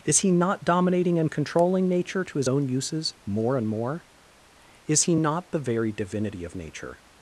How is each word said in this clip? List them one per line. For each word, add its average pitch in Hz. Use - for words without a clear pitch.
Is -
he 196
not 175
dominating 180
and 160
controlling 180
nature 180
to -
his 127
own 135
uses 135
more 113
and 113
more? 117
Is 151
he 175
not 160
the 165
very 113
divinity 101
of 82
nature? 76